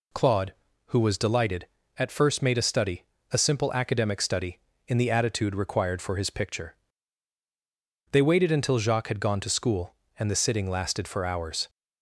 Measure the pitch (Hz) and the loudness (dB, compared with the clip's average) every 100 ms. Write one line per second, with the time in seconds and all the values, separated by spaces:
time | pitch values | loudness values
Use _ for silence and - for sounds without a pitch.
0 | _ - 139 110 95 - _ _ _ 127 | _ 0 2 2 -2 -10 _ _ _ 2
1 | 110 95 110 120 113 90 - _ _ - | 2 2 0 2 0 -4 -8 _ _ -6
2 | 131 - 147 - 131 123 - 127 98 87 | -6 2 2 2 0 2 0 0 -2 -4
3 | _ _ _ 120 - 147 143 127 123 120 | _ _ _ 0 0 0 0 -2 0 0
4 | 107 101 - 92 90 - _ _ - 120 | 0 0 -2 -2 -4 -10 _ _ -2 0
5 | 123 113 117 - 104 98 98 107 92 92 | 2 2 0 0 -2 -2 -2 0 0 -2
6 | - 98 98 - 101 - 80 _ _ _ | -4 -4 -4 -4 -6 -6 -12 _ _ _
7 | _ _ _ _ _ _ _ _ _ _ | _ _ _ _ _ _ _ _ _ _
8 | _ 139 139 175 175 156 131 127 104 110 | _ 4 4 4 4 2 2 2 2 0
9 | - 104 107 101 107 - 127 98 87 _ | -2 -2 -2 -2 -2 -2 0 -2 -4 _
10 | _ - 107 98 - 110 95 92 90 - | _ -4 -2 0 0 0 -2 -2 -2 -6
11 | 92 101 90 87 80 - - _ _ _ | -6 -4 -2 -4 -6 -8 -8 _ _ _